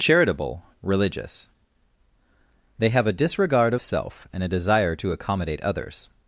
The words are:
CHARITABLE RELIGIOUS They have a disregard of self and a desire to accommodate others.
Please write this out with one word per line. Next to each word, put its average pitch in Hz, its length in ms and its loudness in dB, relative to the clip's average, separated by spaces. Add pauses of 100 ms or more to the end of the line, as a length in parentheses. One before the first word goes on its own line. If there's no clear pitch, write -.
CHARITABLE 85 640 2 (160)
RELIGIOUS 98 680 -2 (1300)
They 113 100 4
have 120 160 2
a 107 80 2
disregard 135 640 2
of 123 80 -2
self - 500 -6
and 92 140 -2
a 90 40 -2
desire 90 460 2
to 92 160 -2
accommodate 82 500 -4
others. - 480 -6 (180)